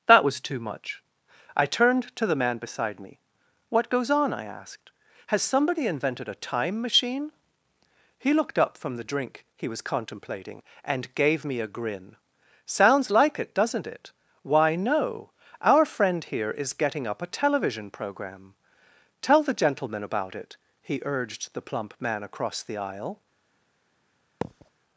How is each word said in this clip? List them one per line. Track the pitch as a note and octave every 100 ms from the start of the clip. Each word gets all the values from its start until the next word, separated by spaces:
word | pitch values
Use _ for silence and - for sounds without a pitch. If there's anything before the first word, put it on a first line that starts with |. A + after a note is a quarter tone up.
| -
That | A3+
was | C#3 -
too | - C3+
much. | A2+ - - - _ _ _ - -
I | -
turned | C#3+ - A#3+ B3+ -
to | -
the | G#3+
man | C#3+ B2 A#2+
beside | A#2 - A2+ F#2+
me. | G2 - _ _ _ _ _
"What | A#3 A#3
goes | B3 A#3+
on?" | D4 C#4+
I | A2+
asked. | G#2+ G2+ G2 - _ _ _ _ -
"Has | G#3
somebody | - C4+ D4+ E4+
invented | A#3+ D3 C3+ B2+ A#2+
a |
time | G2 - B2 C#3+ A3
machine?" | A#3+ - B3 C4 D4+ _ _ _ _ _ _ _ _ _
He | C4+
looked | D4+ D4+ -
up | D3+ -
from | C#3+
the | A#2+
drink | A2 C#3+ B2 - _
he | _ C3+
was | A2+
contemplating | - C#3 A2+ G#2+ - G2+ F#2+ G#2 _ -
and | - C3+ B2+
gave | - D3 D#3
me | D3 B2
a | A2
grin. | A2 A2+ G2 F#2+ - _ _ _ _ -
"Sounds | - G#3 C#4 C4
like | G#3 D4 -
it, | -
doesn't | - A3+ A3 G#2
it? | - - _ _ _
Why, | C#3+ D#3 D#3
no; | E3 G#3 D4+ A#2+ G#2+ - _ - -
our | G3 C#4+
friend | D4+ - G3 F3
here | - C3 G#2+
is | A#2+ C3+
getting | - D3 D3 A#2
up | G#2
a | F3
television | - C#4+ C#4+ E3+ A2 G#2
program. | - G#2 G2 F#2+ F#2+ F#2+ _ _ _ _ _ _ _
Tell | - D4+
the | D4
gentleman | G#3+ D3+ C3+ B2 G#2
about | G#2 G#2+ F#2+
it," | G2+ - - _ _
he | - C#3+
urged | C#3+ C3+ A#2+ - -
the | B2+
plump | - C3 G#2 -
man | B2 G#2+
across | G2+ - A#2 -
the | - G#2+
aisle. | G2 G2 B2+ G#3+ _ _ _ _ _ _ _ _ _ _ _ _ - _ - _ _